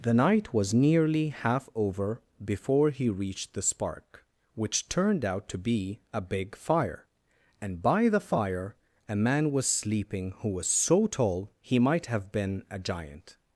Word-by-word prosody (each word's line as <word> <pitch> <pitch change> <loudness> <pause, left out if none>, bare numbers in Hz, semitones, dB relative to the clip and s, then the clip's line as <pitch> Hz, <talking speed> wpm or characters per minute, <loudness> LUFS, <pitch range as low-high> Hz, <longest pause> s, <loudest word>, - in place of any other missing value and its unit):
The 115 -1 +2
night 205 - +4
was 105 -4 +1
nearly 155 +4 +4
half 130 0 -2
over 100 +2 -2 0.2
before 135 +10 +2
he 130 -3 -2
reached 100 -3 -4
the - - -6
spark, - - -3 0.3
which 105 -2 -1
turned 185 +1 +1
out 95 0 -3
to 95 - -6
be 100 0 -2
a 110 - -3
big 95 0 -6
fire, - - -1 0.6
and 90 -4 -8
by 230 +3 +5
the 210 -2 +3
fire 95 0 -2 0.3
a 105 - -5
man 140 +8 +2
was 135 -3 +1
sleeping 100 -3 -1
who 110 - -3
was 90 -4 -3
so 185 +7 +5
tall 105 - -1
he 125 - 0
might 150 +8 +3
have 105 -4 -4
been 95 -3 -3
a 100 - -8
giant. 85 -6 -9
110 Hz, 165 wpm, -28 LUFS, 95-140 Hz, 0.6 s, by